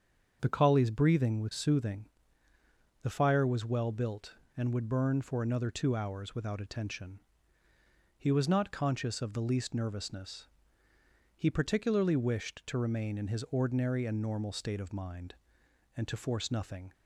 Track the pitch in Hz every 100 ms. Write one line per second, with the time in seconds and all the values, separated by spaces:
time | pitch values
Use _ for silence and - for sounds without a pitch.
0 | _ _ _ _ 131 - 147 143 117 107
1 | 151 165 120 110 110 - - 147 113 98
2 | 110 _ _ _ _ _ _ _ _ _
3 | 123 - 143 139 131 123 110 120 117 110
4 | 120 104 - - _ - 123 123 113 131
5 | 131 135 - 123 117 123 120 - 143 113
6 | 104 98 101 120 110 104 101 - 104 -
7 | 92 98 _ _ _ _ _ _ _ _
8 | _ _ 143 139 139 190 202 - 139 131
9 | 123 - 113 113 117 127 - 120 113 101
10 | - 98 95 - - _ _ _ _ _
11 | _ _ _ _ 156 - 143 214 233 214
12 | 185 147 120 113 - - - 127 117 113
13 | 107 101 101 110 113 131 127 127 127 127
14 | 120 107 110 107 107 - - 101 95 101
15 | 92 87 90 - _ _ _ _ _ -
16 | 113 120 - 117 - 117 - 92 92 _